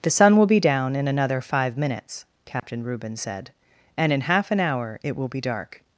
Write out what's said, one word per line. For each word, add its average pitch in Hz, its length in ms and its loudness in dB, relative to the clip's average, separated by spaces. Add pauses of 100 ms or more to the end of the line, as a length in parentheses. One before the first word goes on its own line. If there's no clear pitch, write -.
"The 165 60 0
sun 208 260 6
will 208 120 6
be 214 120 4
down 135 360 2
in 143 120 -2
another 135 340 0
five 131 360 -2
minutes," 135 480 -6 (200)
Captain 120 380 -8
Reuben 113 320 -8
said, 98 360 -10 (440)
"and 156 160 0
in 139 100 0
half 180 280 0
an 208 100 0
hour 123 440 -4
it 143 140 -6
will 135 120 -4
be 135 120 -8
dark. 113 420 -8 (140)